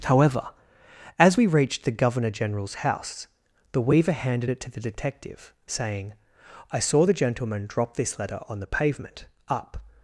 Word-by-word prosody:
However, 130 -2 +4 0.7
as 180 +3 +9
we 245 - +6
reached 150 - +2
the 135 - 0
Governor 120 -1 +1
General's 105 -2 -4
house - - -4 0.5
the 130 - +1
weaver 155 +8 +4
handed 125 -4 -2
it 130 0 -3
to 125 - -10
the - - -12
detective, 135 +4 -8
saying,' 100 -1 -5 0.6
I - - -1
saw 150 +3 +5
the 205 - +5
gentleman 120 - -2
drop 120 +2 -3
this - - -3
letter - - -6
on 110 - -8
the 95 - -9
pavement, 140 +2 -3 0.2
up.' - - -5
125 Hz, 160 wpm, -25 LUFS, 110-145 Hz, 0.7 s, as